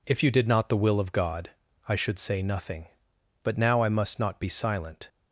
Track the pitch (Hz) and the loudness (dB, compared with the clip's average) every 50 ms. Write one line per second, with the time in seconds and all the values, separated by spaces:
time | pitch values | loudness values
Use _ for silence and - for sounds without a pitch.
0 | _ - 127 - - 139 117 127 113 113 117 110 110 _ 120 104 104 107 104 101 | _ -2 0 2 2 4 4 4 4 4 2 2 2 _ 0 2 4 2 2 2
1 | 98 92 - 98 90 82 82 85 87 - _ _ _ _ _ _ _ - 107 95 | 0 0 -2 -2 -2 0 -4 -6 -10 -12 _ _ _ _ _ _ _ -4 -2 -2
2 | - - 98 - - - 104 95 95 98 101 92 - - 87 80 82 - _ _ | -2 -2 -2 -2 -2 -2 -2 -2 -2 -2 -4 -4 -6 -8 -12 -12 -12 -18 _ _
3 | _ _ _ _ _ _ _ _ _ 117 107 107 117 117 123 120 113 107 107 107 | _ _ _ _ _ _ _ _ _ -4 0 2 2 4 4 4 2 2 2 0
4 | 104 - - - 113 101 95 _ - 95 - - - 113 104 95 80 80 80 _ | 0 -2 -2 -2 -2 -4 -2 _ -4 -2 -2 0 0 -2 -2 -4 -6 -10 -14 _
5 | - - _ _ _ _ | -20 -20 _ _ _ _